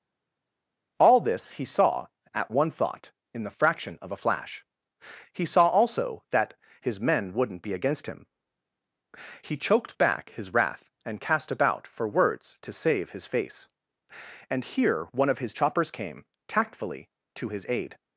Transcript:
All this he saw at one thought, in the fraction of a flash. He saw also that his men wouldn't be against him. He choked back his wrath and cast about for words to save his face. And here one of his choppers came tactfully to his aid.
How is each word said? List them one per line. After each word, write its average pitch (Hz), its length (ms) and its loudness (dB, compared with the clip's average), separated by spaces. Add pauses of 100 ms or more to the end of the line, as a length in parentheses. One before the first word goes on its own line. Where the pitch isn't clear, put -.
(960)
All 233 220 8
this 104 300 -2
he 135 160 -8
saw 90 420 2 (260)
at 107 160 -4
one 151 200 0
thought, - 420 -4 (220)
in 113 100 -6
the 101 60 -6
fraction 151 500 -2
of 92 120 -10
a - 40 -6
flash. - 480 -4 (720)
He 180 100 -2
saw 175 240 6
also 165 640 0
that 110 240 0 (260)
his 104 200 -4
men 110 340 0
wouldn't 104 280 -2
be 101 120 -4
against 131 320 -2
him. - 200 -10 (1160)
He 147 160 -6
choked - 420 0
back 135 320 2
his 95 220 -10
wrath 101 380 0 (140)
and 107 160 -8
cast - 300 -2
about 127 360 2
for - 200 -6
words 110 540 0
to 107 120 -10
save 113 380 -2
his - 160 -12
face. - 420 -4 (800)
And 131 160 -2
here 104 480 0
one 139 160 2
of 131 100 0
his 120 140 -6
choppers 147 380 0
came 80 360 -10 (220)
tactfully 104 640 -4 (260)
to 117 140 -6
his 101 180 -6
aid. 104 300 -4 (200)